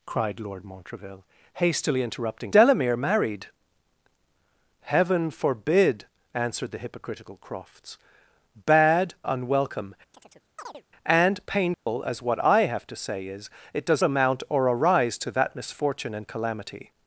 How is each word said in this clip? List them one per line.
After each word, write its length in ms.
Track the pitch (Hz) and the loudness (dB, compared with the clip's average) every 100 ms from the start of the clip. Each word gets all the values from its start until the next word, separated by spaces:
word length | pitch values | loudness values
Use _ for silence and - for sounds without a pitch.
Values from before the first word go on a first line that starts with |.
cried 340 | - 135 110 101 | -4 -2 -2 -4
Lord 260 | 104 95 | -10 -10
Montreville, 580 | 95 95 - 104 98 95 _ _ _ | -12 -14 -14 -14 -14 -16 _ _ _
hastily 460 | - 175 - - 131 | -2 -2 0 -2 -2
interrupting 520 | 120 - 113 - 107 | -2 -4 -6 -6 4
Delamere 480 | 202 254 214 123 120 | 6 6 4 2 0
married?' 520 | 143 208 123 104 - _ _ _ _ _ _ _ _ _ _ _ _ _ | 0 0 -2 -6 -12 _ _ _ _ _ _ _ _ _ _ _ _ _
'Heaven 480 | - 151 180 180 165 | -2 0 2 2 0
forbid!' 760 | - 147 117 147 180 180 107 - _ _ | -2 -2 -2 2 4 4 2 -10 _ _
answered 380 | 123 120 - 117 | -4 -4 -4 -8
the 60 | - | -8
hypocritical 580 | 120 - - 104 98 98 | -10 -10 -12 -12 -12 -18
Crofts. 600 | - 98 - _ - - _ _ _ _ _ 107 | -10 -10 -10 _ -20 -20 _ _ _ _ _ -8
'Bad, 580 | 123 156 156 170 185 - - | 4 6 6 4 0 -6 -6
unwelcome, 680 | 131 123 139 139 - 98 - _ - - - _ - - - _ _ | -4 0 0 0 -6 -10 -16 _ -20 -20 -20 _ -18 -16 -18 _ _
and 400 | - 165 180 202 - | 2 4 4 2 -4
painful 560 | 202 180 180 - 120 | -2 0 -2 -4 -4
as 180 | - 120 | -4 -4
what 200 | 120 113 | -2 2
I 200 | 151 208 | 4 4
have 240 | 175 117 - | 2 -2 -6
to 100 | 110 | -12
say 300 | - 98 95 | -8 -6 -6
is, 240 | 101 104 - - | -10 -14 -20 -8
it 120 | - - | -6 0
does 180 | 151 | 2
amount 400 | 165 139 131 131 - | 4 4 2 0 -2
or 180 | 143 131 | 2 2
arise 500 | 120 160 175 120 - | 2 4 4 2 -2
to 120 | 123 | -6
that 240 | 120 135 131 | -2 -2 -4
misfortune 580 | - - 147 135 117 | -12 -4 -4 -4 -8
and 140 | 107 107 | -8 -8
calamity.' 640 | 113 113 110 - 101 - _ | -6 -4 -4 -10 -14 -18 _